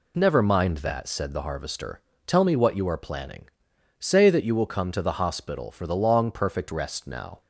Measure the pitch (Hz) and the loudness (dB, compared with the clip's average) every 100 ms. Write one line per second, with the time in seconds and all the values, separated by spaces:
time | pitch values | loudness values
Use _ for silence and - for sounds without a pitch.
0 | _ 175 190 147 104 98 92 73 73 67 | _ 2 4 4 4 4 2 -2 -6 -8
1 | - - 71 71 73 71 69 - 50 - | -8 -8 -6 -6 -8 -8 -10 -10 -12 -12
2 | _ _ - 180 190 143 117 98 92 80 | _ _ 0 2 4 4 2 2 -4 -4
3 | - 69 69 50 - _ _ _ _ _ | -6 -10 -8 -14 -20 _ _ _ _ _
4 | - 190 202 170 113 113 107 - 92 98 | 0 6 6 6 0 0 0 -2 -2 -2
5 | 85 78 90 - - 67 58 - 82 90 | -2 0 -2 -4 -10 -10 -10 -10 -4 0
6 | 110 117 117 - 98 - - 78 73 - | 4 4 2 -2 -2 -2 -6 -6 -6 -8
7 | - 62 87 85 | -10 -12 -12 -16